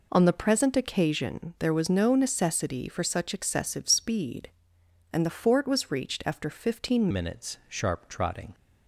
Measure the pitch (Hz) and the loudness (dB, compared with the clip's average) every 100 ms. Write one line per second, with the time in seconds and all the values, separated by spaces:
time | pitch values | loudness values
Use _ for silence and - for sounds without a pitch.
0 | _ 185 175 175 - 220 277 262 254 - | _ 6 6 4 0 4 4 2 0 2
1 | 160 151 120 - 170 - 160 160 165 185 | 2 0 -4 -6 -12 -4 0 0 2 2
2 | 220 262 262 - 170 - 147 127 - - | 4 4 2 0 0 0 -4 -6 -8 -6
3 | 175 180 - 196 - - - 143 - - | -4 -4 -4 -6 -4 -4 -4 -8 2 2
4 | - 226 135 - - _ _ _ _ _ | 2 -4 -4 -8 -14 _ _ _ _ _
5 | _ 165 165 - 233 262 277 269 - 135 | _ 0 0 0 2 2 2 -2 -2 -6
6 | - - - - 151 - 226 226 - 247 | -4 -6 -6 -4 -8 -4 -6 -4 -2 2
7 | 202 95 85 85 - - _ - 101 87 | 2 0 -4 -8 -12 -14 _ -4 -2 -2
8 | - - 87 85 - - _ _ | -8 -4 -4 -4 -14 -18 _ _